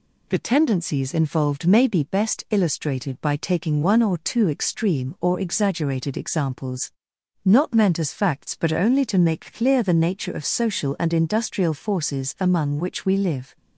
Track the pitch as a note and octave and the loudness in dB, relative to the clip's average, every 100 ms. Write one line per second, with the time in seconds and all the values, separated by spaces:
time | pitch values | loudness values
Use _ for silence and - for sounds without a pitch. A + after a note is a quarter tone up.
0 | _ _ _ F3+ - C4 D#4 F#3 - C#3+ | _ _ _ -4 2 2 4 2 0 -2
1 | C3+ E3 D#3 D#3+ D3 C#3+ E3 G#3+ B3+ F3+ | -2 0 0 2 0 0 4 4 4 0
2 | C#3+ F#3+ A3 - - G3+ E3+ - D3+ C3 | 0 -2 -2 -6 -2 0 0 -2 -4 -4
3 | C#3 B2+ D3+ D3 - F3+ D#3+ D3 E3 A3+ | -4 -4 -2 -2 -2 -2 0 0 2 2
4 | A3 F3+ - A#3+ G3 E3 - - G#3+ C#3+ | 2 -2 -2 0 0 0 -6 -2 0 0
5 | B2+ - F3+ F#3 F3+ - G3+ F3 C#3+ C3 | -2 -2 -2 0 -2 0 -2 0 -2 -2
6 | C#3+ C#3+ D#3+ D#3+ C3+ B2+ C3 B2+ - _ | -4 -6 -4 -2 -2 -4 -6 -6 -10 _
7 | _ _ _ _ F#3 A3+ D#4 A3+ G#3 E3+ | _ _ _ _ 4 4 4 2 2 2
8 | D3+ - G3 C#3+ - - D#3+ D#3 G#3 C4+ | -4 0 -2 -2 -8 -4 -2 0 2 2
9 | C4+ F#3+ E3+ D#3+ - - B3 C4+ F#3+ E3 | 2 2 2 0 -8 -2 0 2 2 2
10 | E3 F#3+ - D#3 - - A#3 - C#3 C#3+ | 2 -2 -6 -6 -6 -2 -2 -2 -4 -2
11 | E3 E3 E3 G#3+ A3+ - F3 D3+ - G3 | 0 0 0 -2 -2 -2 -2 -2 -4 -4
12 | - C#3 C3 - F3+ F3 C#3+ D3 F3+ - | -2 -4 -6 -2 0 0 0 -2 -4 -4
13 | F#3+ G3 G3 C3+ B2+ _ _ | -2 0 0 -4 -8 _ _